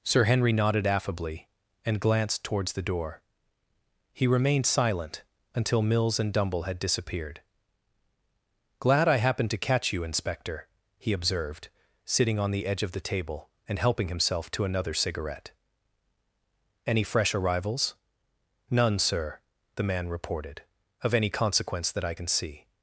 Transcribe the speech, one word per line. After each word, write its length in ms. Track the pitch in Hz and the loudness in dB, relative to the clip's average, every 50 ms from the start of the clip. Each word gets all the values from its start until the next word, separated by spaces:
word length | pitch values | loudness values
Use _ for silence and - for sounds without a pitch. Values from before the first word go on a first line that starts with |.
| _ | _
Sir 200 | - - 131 113 | 2 4 4 6
Henry 280 | 101 127 127 123 120 | 6 4 4 4 4
nodded 360 | 110 110 107 107 104 107 95 | 4 4 4 4 2 2 2
affably 600 | 101 98 98 - - 87 82 82 80 78 78 - _ _ _ _ _ _ _ _ | 2 2 2 0 -4 -6 -4 -4 -6 -6 -8 -12 _ _ _ _ _ _ _ _
and 140 | 117 110 101 | -2 -2 2
glanced 440 | - 110 110 110 110 107 - - - | 2 2 4 2 2 0 -4 -6 -4
towards 300 | - 107 101 95 - - | -4 -2 -2 -2 -2 -4
the 80 | 98 | -4
door. 400 | 90 98 92 87 82 80 82 - _ _ _ _ _ _ _ _ _ _ _ _ _ _ _ _ _ _ _ | -4 -2 -2 -2 -4 -6 -8 -14 _ _ _ _ _ _ _ _ _ _ _ _ _ _ _ _ _ _ _
He 140 | - 131 | 0 4
remained 380 | 123 127 123 127 139 143 139 123 | 4 4 4 4 4 2 2 2
silent 580 | - - 135 123 117 101 87 80 76 - - - _ _ _ _ _ _ | 2 2 2 2 2 0 0 -4 -6 -10 -16 -18 _ _ _ _ _ _
until 280 | 123 110 - 120 113 | -2 0 2 2 2
Mills 380 | 107 110 113 117 113 117 110 - | 4 4 2 2 2 2 0 0
and 140 | 110 107 98 | -2 0 0
Dumble 300 | 107 101 95 90 87 85 | 0 0 2 0 -2 -2
had 160 | 95 92 90 | -4 -4 -4
disappeared. 640 | - 90 - - 92 - - 87 80 76 73 - _ _ _ _ _ _ _ _ _ _ _ _ _ _ _ _ _ _ _ _ _ _ _ _ _ _ _ _ | -2 -2 -2 -4 -4 -6 -6 -6 -6 -8 -12 -16 _ _ _ _ _ _ _ _ _ _ _ _ _ _ _ _ _ _ _ _ _ _ _ _ _ _ _ _
"Glad 280 | - 123 135 147 165 | 4 4 4 6 6
I 100 | 165 143 | 4 4
happened 340 | 117 110 131 127 - 120 104 | 4 4 2 2 2 0 0
to 60 | - | 0
catch 360 | 98 - - 135 123 - - - | -2 2 2 2 2 2 -2 -2
you, 100 | 87 82 | -2 -4
Inspector," 640 | 82 80 - - 92 85 - _ - 80 73 - _ _ _ _ _ _ | -2 -4 -4 -4 -4 -6 -6 _ -8 -8 -8 -10 _ _ _ _ _ _
he 160 | _ - 113 101 | _ -2 -2 -2
observed, 560 | 87 85 90 92 87 80 73 78 - - - _ _ _ _ _ _ _ | 0 0 -2 -2 -2 -2 -4 -8 -12 -16 -20 _ _ _ _ _ _ _
sitting 360 | - - - 123 110 110 104 | -4 2 2 2 2 2 0
on 120 | 101 101 | 0 0
the 140 | 101 101 - | 0 0 0
edge 180 | 98 101 - 107 | -2 -2 -2 -4
of 100 | 92 90 | -4 -4
the 80 | 95 | -8
table 480 | - - 101 95 82 78 78 73 - _ _ _ _ | -6 -4 -4 -4 -4 -4 -8 -10 -10 _ _ _ _
and 100 | - 107 | -6 -4
helping 300 | 92 113 123 117 - 101 | 0 0 0 2 0 -4
himself 420 | 82 90 85 - - 90 85 82 - | -4 -2 -2 -2 -2 -2 -4 -4 -6
to 140 | - - 104 | -4 -4 -2
another 280 | 95 92 95 90 85 78 | 0 0 -2 -2 -2 -2
cigarette. 580 | - - 92 82 85 78 76 71 - _ - _ _ _ _ _ _ _ _ _ _ _ _ _ _ _ _ _ _ _ _ _ _ _ _ _ _ _ | -2 -2 -2 -4 -4 -6 -6 -8 -10 _ -20 _ _ _ _ _ _ _ _ _ _ _ _ _ _ _ _ _ _ _ _ _ _ _ _ _ _ _
"Any 180 | - 113 113 101 | 2 2 2 2
fresh 320 | - - 117 101 - - | 2 2 2 2 2 0
arrivals?" 600 | 101 92 90 90 90 90 104 117 139 - - - _ _ _ _ _ _ _ _ _ _ _ _ _ _ _ | 0 0 2 0 0 -2 -2 -2 -2 -4 -4 -6 _ _ _ _ _ _ _ _ _ _ _ _ _ _ _
"None, 280 | 123 120 120 113 104 | 2 2 4 2 2
sir," 420 | 95 - - 98 85 78 76 - - _ _ _ _ _ _ _ | 2 0 0 0 -2 -4 -6 -8 -12 _ _ _ _ _ _ _
the 80 | - 104 | -4 -2
man 260 | 98 95 90 87 87 | -2 -2 -2 -2 -4
reported, 540 | 85 85 - - 92 78 73 71 71 - - _ _ _ _ _ _ _ | -6 -6 -4 -6 -6 -6 -6 -10 -14 -14 -18 _ _ _ _ _ _ _
"of 120 | - 117 113 | -2 0 2
any 160 | 113 110 101 | 2 2 0
consequence 640 | - - 117 104 - - - - - 87 85 - | 0 0 0 0 0 0 -2 -2 -4 -4 -4 -4
that 140 | - 101 87 | -4 -2 -4
I 100 | 85 85 | -4 -4
can 140 | - 87 | -4 -4
see. 420 | 85 - - 92 80 73 - _ _ _ _ | -4 -2 -2 -4 -6 -10 -14 _ _ _ _